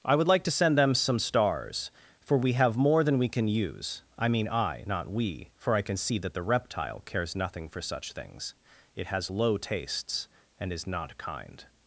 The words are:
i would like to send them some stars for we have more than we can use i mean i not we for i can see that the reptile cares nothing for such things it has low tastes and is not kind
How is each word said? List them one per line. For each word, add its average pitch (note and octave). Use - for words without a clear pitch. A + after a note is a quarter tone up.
i C3+
would D#3+
like F#3
to E3
send D#3
them C#3
some B2
stars E2+
for C#3
we B2
have A#2+
more D3+
than C#3+
we B2
can A2+
use F#2+
i A#2
mean A2
i F2+
not F#2
we G2
for A2+
i G2+
can G2
see A#2
that F2+
the F2+
reptile E2+
cares F2
nothing F2+
for F2
such -
things -
it F#2+
has F#2+
low G#2
tastes -
and F#2+
is E2+
not E2+
kind G1+